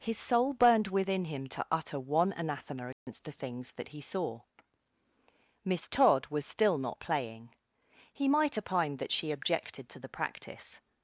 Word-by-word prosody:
His 225 -1 -1
soul 245 +4 +3
burned 235 -4 +6
within 190 -1 +1
him 140 -4 -5
to - - -4
utter 160 -3 -1
one 160 +8 +2
anathema 145 -6 -5
against 125 -2 -12
the 155 - -10
things 125 -2 -6
that - - -8
he 150 0 -10
saw. 140 -8 -3 1.2
Miss 185 -3 -1
Todd 250 - +5
was 150 -1 0
still 205 +1 +2
not 125 -3 -4
playing. 120 -7 -3 0.6
He 280 -1 -1
might 295 -2 +3
opine 175 -8 0
that - - -5
she 155 - +2
objected 145 -2 -2
to - - -7
the - - -9
practice. - - -6
160 Hz, 165 wpm, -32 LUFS, 135-195 Hz, 1.2 s, burned